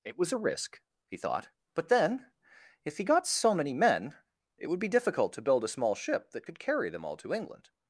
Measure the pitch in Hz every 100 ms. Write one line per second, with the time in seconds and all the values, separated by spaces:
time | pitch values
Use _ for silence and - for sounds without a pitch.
0 | 107 131 175 247 180 - - - _ _
1 | _ 92 87 64 - _ _ - - 247
2 | 170 262 - _ _ - - _ 151 -
3 | 202 330 359 - 226 190 143 131 226 90
4 | 117 - _ _ _ _ - 180 208 240
5 | 214 156 101 - 113 131 110 - 117 101
6 | - - _ 120 - 170 - 294 92 82
7 | 78 76 107 208 - - _ _